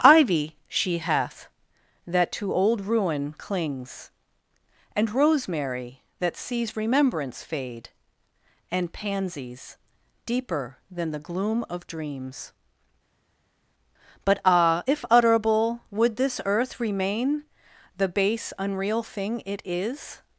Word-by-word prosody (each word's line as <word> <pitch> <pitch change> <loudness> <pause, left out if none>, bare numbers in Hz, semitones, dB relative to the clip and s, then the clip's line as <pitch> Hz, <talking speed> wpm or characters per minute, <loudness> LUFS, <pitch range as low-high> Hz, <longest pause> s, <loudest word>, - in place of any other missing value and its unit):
Ivy 170 - +8
she 175 -2 +1
hath, 165 - -1 0.6
that 175 0 +2
to 200 -2 -2
old 210 +5 +3
ruin 175 -9 0
clings; 145 -10 -5 0.8
And 210 0 +1
rosemary, 150 - +1 0.2
that 175 -1 0
sees 235 -3 -3
remembrance 220 - +1
fade; 125 -7 -6 0.8
And 180 -1 -1
pansies, 180 -12 -5 0.5
deeper 190 - -3
than 170 -3 -4
the 150 - -4
gloom 195 +9 -2
of 175 0 -7
dreams; 140 -5 -8 1.7
But 200 0 +4
ah! 170 -2 +6
if 280 0 +1
utterable, 230 0 +5
would 225 +2 +2
this 265 0 0
earth 230 +6 0
Remain 230 +8 0 0.5
the 195 -1 +3
base, 200 +5 0
unreal 200 +3 -1
thing 220 +1 -5
it 200 0 -6
is? 195 +10 -4
195 Hz, 105 wpm, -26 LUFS, 165-230 Hz, 1.7 s, Ivy